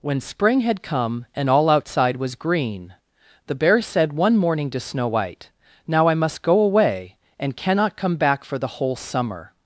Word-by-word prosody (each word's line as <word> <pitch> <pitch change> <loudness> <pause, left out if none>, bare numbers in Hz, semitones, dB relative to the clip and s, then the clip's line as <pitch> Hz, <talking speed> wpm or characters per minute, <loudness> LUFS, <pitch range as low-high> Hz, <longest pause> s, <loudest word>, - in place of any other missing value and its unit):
When 140 -2 -2
spring 215 - +1
had 230 -5 -1
come 120 -4 -4
and 140 -1 -2
all 145 +5 +4
outside 130 -4 +2
was 130 -1 -5
green, 115 - -4 0.5
the - - -4
bear 165 - +4
said 160 -7 0
one 185 +9 +3
morning 165 -8 0
to 130 - -4
Snow 125 0 -4
white: 110 -7 -4 0.3
'Now 160 0 +3
I 165 - +4
must 160 -1 -2
go 175 +4 +4
away, 195 - +2 0.2
and 135 -2 -5
cannot 195 - 0
come 185 -3 -1
back 140 -3 +1
for 140 - -6
the 135 0 -7
whole 130 -1 -1
summer. 115 -9 -6
145 Hz, 185 wpm, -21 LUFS, 125-170 Hz, 0.5 s, all